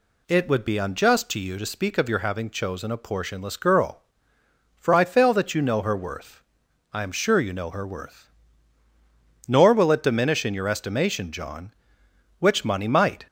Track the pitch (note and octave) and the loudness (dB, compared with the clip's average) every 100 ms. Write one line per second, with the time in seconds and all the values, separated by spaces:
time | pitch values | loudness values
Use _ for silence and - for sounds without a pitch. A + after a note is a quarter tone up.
0 | _ _ _ F3 F3+ C3 A2+ G#2 G2 F#2 | _ _ _ 0 2 -2 0 -2 -4 0
1 | A3 A#3+ - A2 F#2 F#2 G#2+ - G3+ G3+ | 2 2 -2 -8 -6 -8 -10 -6 -4 -2
2 | B2 G#2 A2 G2+ A2+ - G2 F#2 A2 A#2 | -2 -2 -2 -4 -8 -6 -6 -6 -6 -8
3 | - G2 F2+ F#2+ G2 - F3 F#3 A2+ - | -6 -6 -6 -8 -10 -4 2 2 2 -8
4 | _ _ _ _ _ _ _ _ - E3+ | _ _ _ _ _ _ _ _ 2 4
5 | F3+ B3+ B3+ G#3 F3+ D#3 C3+ A2 G#2 G2+ | 4 4 4 2 0 0 0 0 -2 -4
6 | F2+ C#2 - - _ _ _ _ _ G#2+ | -6 -12 -16 -20 _ _ _ _ _ -10
7 | G2+ - - G#3+ G#2 F2+ E2+ F#2 G2 F2+ | -8 -4 2 2 0 -6 -8 -8 -10 -10
8 | - - _ _ _ _ _ _ _ _ | -14 -20 _ _ _ _ _ _ _ _
9 | _ _ _ _ - B2+ F#3+ A#3 E3 D3+ | _ _ _ _ 2 6 8 6 4 4
10 | C#3 A#2 C3 D#3 A2+ G2 G2 G#2 - A2+ | 2 2 0 -2 -2 -2 -2 -4 -4 -2
11 | F#3+ - F2 - C#2 D#2 F#2 _ _ _ | -2 -4 -8 -10 -10 -12 -16 _ _ _
12 | _ _ _ _ F#3 G#3 A2 G2 G#2+ D3+ | _ _ _ _ 0 0 -2 -2 2 2
13 | F#3 - - | 2 -4 -20